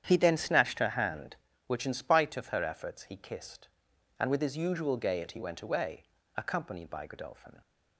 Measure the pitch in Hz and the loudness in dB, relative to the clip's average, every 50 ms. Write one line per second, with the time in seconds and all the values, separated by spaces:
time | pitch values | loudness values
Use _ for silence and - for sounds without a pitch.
0 | - - 185 175 180 170 165 156 - - 170 143 123 - - - 120 104 - 123 | 6 6 6 8 8 6 6 4 0 4 6 6 6 6 2 0 0 0 2 0
1 | 110 92 78 76 69 - - _ _ _ _ _ _ - 127 120 - 135 123 - | 0 0 -2 -6 -10 -14 -16 _ _ _ _ _ _ -2 -2 -2 0 -2 -4 -4
2 | - - 165 160 156 151 - 127 - - - 95 87 80 80 - - 87 - - | 4 6 6 6 6 2 -4 -10 -8 -2 -2 -2 -2 -2 -4 -6 -8 -8 -8 -10
3 | - - 101 98 - - 110 - - - - - - _ _ _ _ _ _ _ | -14 -14 -14 -14 -10 -10 -10 -10 -10 -14 -18 -20 -20 _ _ _ _ _ _ _
4 | _ _ _ _ 113 127 139 139 151 139 127 156 165 180 180 160 160 143 131 113 | _ _ _ _ 0 0 2 0 0 -2 -2 -2 -2 -2 -2 -2 0 -2 -2 0
5 | 110 98 92 87 85 82 - - 73 90 85 - - 110 143 170 151 82 - - | 0 0 0 -2 -4 -8 -10 -8 -8 -8 -8 -8 -6 -4 -4 -2 -2 -6 -8 -12
6 | _ _ _ _ _ _ _ - - - - 175 - - 95 87 85 78 80 73 | _ _ _ _ _ _ _ -8 -6 -4 -4 -4 -4 -6 -10 -10 -8 -8 -10 -10
7 | 76 78 - 78 80 67 - - - - - - _ _ _ _ _ _ _ | -10 -10 -12 -12 -12 -12 -14 -16 -20 -20 -20 -20 _ _ _ _ _ _ _